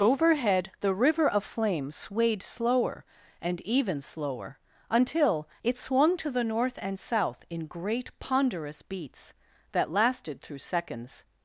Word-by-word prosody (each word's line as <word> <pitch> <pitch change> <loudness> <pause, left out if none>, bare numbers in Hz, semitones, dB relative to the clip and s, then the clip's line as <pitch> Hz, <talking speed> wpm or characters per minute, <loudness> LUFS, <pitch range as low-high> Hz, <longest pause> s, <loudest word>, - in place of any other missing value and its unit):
Overhead, 230 - +4
the 195 -1 +1
river 300 - +4
of 205 -1 +1
flame 185 -14 -1
swayed 220 +5 0
slower, 240 +3 0 0.3
and 175 0 -3
even 210 - +1
slower; 140 -2 -6 0.3
until, 245 - +3 0.2
it 245 +2 0
swung 295 +8 +4
to 310 - -3
the 250 -3 0
North 235 +3 0
and 195 0 -4
South 220 -4 -1
in 165 -1 -5
great, 205 +10 -4
ponderous 205 - -1
beats, 180 -8 -9 0.4
that - - +1
lasted 210 - +1
through 145 -2 -10
seconds. 135 -8 -5
210 Hz, 135 wpm, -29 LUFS, 170-250 Hz, 0.4 s, Overhead